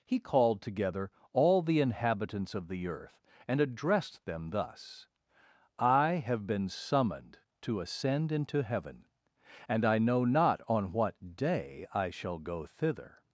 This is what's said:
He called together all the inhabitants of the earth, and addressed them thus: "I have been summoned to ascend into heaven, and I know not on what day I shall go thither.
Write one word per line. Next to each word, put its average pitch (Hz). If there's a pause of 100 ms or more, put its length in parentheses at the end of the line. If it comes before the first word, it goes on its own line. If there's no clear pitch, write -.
He 254
called 117
together 98 (220)
all 175
the 160
inhabitants 107
of 92
the 90
earth, - (260)
and 135
addressed 147
them 82
thus: - (720)
"I 139 (100)
have 110
been 98
summoned 104 (240)
to 107
ascend 143
into 147
heaven, 95 (640)
and 110
I 110
know 123
not 139
on 101
what 92
day 87
I 95
shall 87
go 80
thither. - (120)